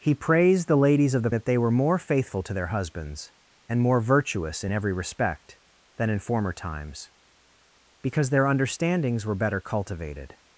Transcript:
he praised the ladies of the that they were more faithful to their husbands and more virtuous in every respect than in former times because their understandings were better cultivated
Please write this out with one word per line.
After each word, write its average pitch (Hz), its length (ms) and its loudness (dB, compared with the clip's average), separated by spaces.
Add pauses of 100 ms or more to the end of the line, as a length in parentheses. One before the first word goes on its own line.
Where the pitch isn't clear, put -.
he 147 120 2
praised 175 520 2
the 151 100 4
ladies 143 360 4
of 131 80 2
the 113 100 0
that 113 120 -2
they 123 140 2
were 117 120 2
more 139 280 2
faithful 131 460 -2
to 98 100 -6
their 92 140 -4
husbands 82 680 -6 (340)
and 120 140 0
more 123 180 4
virtuous 110 640 0
in 98 80 -2
every 101 240 -2
respect 90 640 -6 (380)
than 113 140 -2
in 104 100 0
former 107 320 -2
times 76 580 -10 (960)
because 135 260 -2
their 135 160 4
understandings 135 800 0
were 107 80 -2
better 98 260 -2
cultivated 80 760 -8 (220)